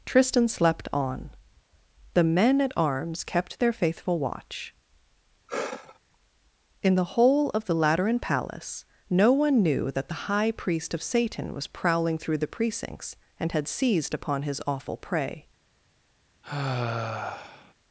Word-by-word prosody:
Tristan 255 -2 +5
slept 165 -7 +1
on. 135 -2 -3 0.8
The 175 - +6
men 195 +12 +5
at 270 -2 +2
arms 160 +2 -1
kept 175 0 -3
their 235 -1 +3
faithful 170 -3 -1
watch. 135 -4 -6 2.1
In 190 -1 +5
the 180 -1 0
whole 270 +5 +5
of 215 0 -2
the 170 - +1
Lateran 175 +9 +3
Palace - - -4 0.3
no 195 +7 +6
one 280 -4 +4
knew 145 -5 +1
that 135 0 -4
the 160 - -7
High 210 +2 +2
Priest 170 -7 -3
of 165 - -3
Satan 235 +2 -1
was 140 - -6
prowling 165 -2 0
through 155 -1 -2
the 150 0 -2
precincts 230 -1 -4 0.2
and 165 +1 -3
had 155 -2 -1
seized 210 - +1
upon 140 -1 -2
his 145 -1 -4
awful 140 -1 -4
prey. - - -4
175 Hz, 130 wpm, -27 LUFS, 155-230 Hz, 2.1 s, The